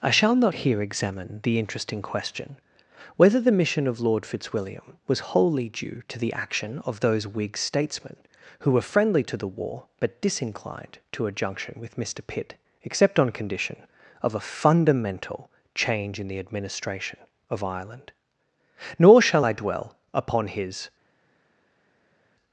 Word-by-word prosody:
I -, -, +2 dB
shall 220 Hz, +2 st, +6 dB
not 230 Hz, -9 st, +4 dB
here 125 Hz, -9 st, 0 dB
examine 100 Hz, 0 st, -5 dB
the 115 Hz, -2 st, +1 dB
interesting 110 Hz, -3 st, -5 dB
question, -, -, -7 dB, 0.6 s
whether 200 Hz, +10 st, +8 dB
the 250 Hz, +1 st, +5 dB
mission 160 Hz, -, +2 dB
of 120 Hz, -2 st, -3 dB
Lord 110 Hz, -2 st, 0 dB
Fitzwilliam 95 Hz, -3 st, -8 dB
was -, -, -2 dB
wholly 140 Hz, -9 st, +3 dB
due 120 Hz, +1 st, -9 dB
to 125 Hz, -, -10 dB
the 115 Hz, -1 st, -2 dB
action 105 Hz, +1 st, -4 dB
of 115 Hz, -4 st, -6 dB
those 110 Hz, -3 st, +1 dB
Whig 105 Hz, 0 st, -6 dB
statesmen 145 Hz, 0 st, -3 dB, 0.5 s
who 140 Hz, -, +2 dB
were 125 Hz, -2 st, +5 dB
friendly 205 Hz, -, +2 dB
to -, -, -6 dB
the 100 Hz, -, -6 dB
war, 95 Hz, -, -9 dB
but 120 Hz, -, -4 dB
disinclined 125 Hz, -, -5 dB
to 110 Hz, -, -3 dB
a -, -, -6 dB
junction 95 Hz, +2 st, -6 dB
with 115 Hz, -1 st, -14 dB
Mister -, -, -6 dB
Pitt -, -, -9 dB, 0.3 s
except 200 Hz, 0 st, +3 dB
on 130 Hz, -, +5 dB
condition 105 Hz, -1 st, -5 dB, 0.4 s
of -, -, -1 dB
a -, -, -3 dB
fundamental 150 Hz, -, +1 dB, 0.2 s
change 100 Hz, -2 st, -1 dB
in 100 Hz, -, -8 dB
the 95 Hz, 0 st, -7 dB
administration 100 Hz, 0 st, -7 dB, 0.3 s
of 100 Hz, -, -4 dB
Ireland. 95 Hz, +8 st, -9 dB, 0.9 s
Nor 210 Hz, +8 st, +12 dB
shall 155 Hz, -, +5 dB
I 115 Hz, -, +3 dB
dwell 105 Hz, -, -5 dB, 0.2 s
upon 115 Hz, -3 st, -1 dB
his 95 Hz, 0 st, -7 dB
115 Hz, 150 wpm, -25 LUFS, 100-150 Hz, 0.9 s, Nor